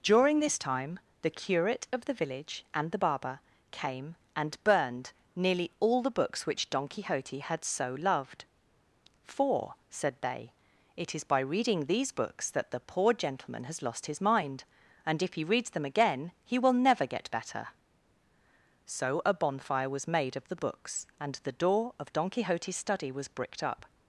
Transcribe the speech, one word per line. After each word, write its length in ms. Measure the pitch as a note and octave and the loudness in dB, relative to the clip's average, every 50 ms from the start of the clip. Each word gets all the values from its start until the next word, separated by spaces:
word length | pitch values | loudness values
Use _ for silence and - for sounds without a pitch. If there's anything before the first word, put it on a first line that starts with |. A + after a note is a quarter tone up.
| - | 6
During 360 | - G#3 A3+ C4 D4 D4+ D4+ | 8 8 8 8 8 6 4
this 180 | D4+ D4 - | 4 2 0
time 420 | - - C#3 C3 B2+ C3+ D3 F3 - _ _ _ _ | -2 -2 -2 -2 -2 -2 -4 -8 -10 _ _ _ _
the 80 | - D#3+ | -2 -2
Curate 580 | - - - - F3+ E3+ E3+ G#3 B3+ - - _ | -2 -2 -2 2 2 4 4 2 0 -2 -4 _
of 140 | - B3 - | -6 -4 -2
the 80 | - C4 | -4 -2
village 520 | - D#3+ C#3 B2+ C3+ D3+ - - - - _ - | -2 -2 -4 -4 -10 -8 -10 -12 -12 -12 _ -2
and 180 | D#3 D3 E3 | -2 -2 -2
the 60 | - | 0
Barber 440 | G3 F#3+ E3 C#3+ C3 - C3 C3 - _ _ _ _ _ _ | 2 2 2 2 0 -2 -6 -8 -8 _ _ _ _ _ _
came 460 | - - - C#3+ C3 C3 C3+ D#3 E3 _ _ _ _ | -10 -6 -4 -4 -4 -6 -10 -12 -14 _ _ _ _
and 280 | D3+ D3+ D3+ - - _ | -2 -2 -2 -4 2 _
burned 480 | G#3+ G3+ F3 C#3+ B2 B2 B2 B2+ - - _ _ _ _ | 6 6 6 4 0 -4 -8 -10 -12 -18 _ _ _ _
nearly 360 | F3+ F3+ F#3 F#3 F3+ F3 - _ | 0 2 2 2 2 -2 -4 _
all 240 | _ G3+ A3+ A#3+ B3+ | _ 2 4 4 4
the 160 | A#3+ C4+ A#3 | 2 0 0
books 280 | - C#3+ - - - - | 2 0 0 -2 -4 -4
which 240 | - - - - _ | -4 -2 -2 -4 _
Don 180 | - C3+ C#3+ | -2 -2 -2
Quixote 520 | C#3+ - G#3+ F#3+ - F3 C3+ C3 - C3 C#3 | -4 -8 -10 -4 -2 -2 -2 -2 -6 -10 -8
had 260 | C#3+ - E3 D#3+ - | -4 -4 -4 -4 -4
so 280 | - - - C3+ B2+ B2+ | -6 -4 -2 -2 -4 -4
loved. 520 | C#3 E3 G3 F#3 C#3+ C3+ - - - - _ _ _ _ _ _ _ _ _ _ _ _ - _ _ | 0 2 2 2 2 0 -4 -14 -20 -20 _ _ _ _ _ _ _ _ _ _ _ _ -20 _ _
"For," 520 | _ - - - C#4 C#4 G#3 A#2+ - - - _ _ _ | _ -14 -2 0 2 2 2 0 -2 -6 -12 _ _ _
said 260 | - - - C#3 B2+ _ | -8 -2 -2 -2 -2 _
they, 320 | - B2 B2+ B2 A2+ A#2 _ _ _ _ _ _ _ _ _ | -6 -6 -6 -6 -10 -14 _ _ _ _ _ _ _ _ _
"it 180 | - E3+ - - | -8 -8 -6 -6
is 120 | D#3 - | -8 0
by 140 | _ C#3+ C3+ | _ 4 4
reading 440 | C3+ C3+ D#3+ G3+ A#3+ - G#3 E3 C#3+ | 4 2 0 0 2 2 2 2 2
these 280 | C3 F#3+ A#3 C4+ - | 2 2 0 0 -2
books 380 | - - A#2 - - - - - | 0 -2 -2 -2 -2 -8 -8 -2
that 220 | - C3 - _ | -2 -2 -2 _
the 80 | - B2 | -6 -8
poor 320 | _ - - F3+ F#3+ A#3 | _ -4 -2 4 4 4
gentleman 540 | A#3+ - - C#3+ C3+ C3 - - A#2+ A#2 A#2+ | 4 2 -2 -4 -4 -6 -10 -10 -10 -8 -8
has 160 | - D#3+ - | -8 -8 -4
lost 240 | C#3+ A#2+ A#2 - - | -4 -4 -4 -4 -8
his 160 | - D3+ - | -8 -6 0
mind, 420 | F#3+ G#3 A3+ G#3+ D#3+ C#3 C3+ C3 - _ _ _ _ _ - _ _ | 2 2 4 2 2 -2 -8 -10 -12 _ _ _ _ _ -20 _ _
and 180 | D#3+ D#3+ D3+ | -2 0 0
if 120 | F#3 F3+ - | 0 -2 -2
he 100 | E3 D#3 | -4 0
reads 280 | D#3+ A3 B3 - - | 2 2 0 0 -2
them 120 | - E3 D3 | -4 -4 -4
again 480 | C#3 - G#3+ A#3 G3+ C#3+ B2+ D3 F3+ _ _ _ | 0 4 4 4 4 4 -2 -6 -10 _ _ _
he 120 | - A#3+ | -2 -2
will 160 | B3+ A#3 C4 B3+ | 4 4 4 4
never 320 | B3 B3+ C4+ B3 - C#3+ | 6 6 6 6 4 2
get 240 | B2 - A2 - - | -2 -2 -8 -6 -4
better." 380 | - A2+ - - - A2 A2 - - _ _ _ _ _ _ _ _ _ _ _ _ _ _ _ _ _ _ _ _ _ _ | -6 -6 -6 -6 -10 -10 -10 -10 -16 _ _ _ _ _ _ _ _ _ _ _ _ _ _ _ _ _ _ _ _ _ _
So 360 | - - - C3+ B2+ C3+ F3 - | -12 -4 -2 0 0 0 2 2
a 80 | F#3+ G3 | 2 2
bonfire 560 | - E3+ D3 C3+ C3+ - - C#3+ C3 C3 C3+ | 4 0 0 0 -4 -4 -2 0 0 0 -2
was 180 | C#3 C#3 - | -4 -4 -4
made 300 | - E3 E3 C#3 B2+ - | 0 0 0 0 -2 -4
of 100 | C3+ - | -8 -8
the 80 | - F#3 | -8 -6
books, 520 | - - B2+ - _ _ - - - - - _ _ | -4 -2 -4 -4 _ _ -10 -8 -8 -10 -10 _ _
and 160 | D3 C#3+ C3+ | -6 -6 -6
the 160 | - _ C#3+ | -6 _ -8
door 420 | B2+ _ E3+ F3+ G3 G#3+ A#3 B3 - - | -4 _ 2 2 2 2 0 -4 -8 -12
of 140 | C#3+ - - | -14 -4 -2
Don 160 | D3+ E3 F#3+ | -2 -2 0
Quixote's 480 | - A#3+ G#3+ E3+ F3 E3+ - - F3+ | -2 -2 0 0 0 -2 -2 -6 -8
study 340 | - - - G3+ - - C3+ | -6 -2 -2 -2 -2 -2 -6
was 160 | C3 C#3 C3+ | -6 -6 -8
bricked 340 | - _ - B2 - - - | -8 _ -6 -6 -6 -6 -4
up. 220 | D#3+ C3+ - - - - _ _ _ | -4 -4 -4 -6 -12 -20 _ _ _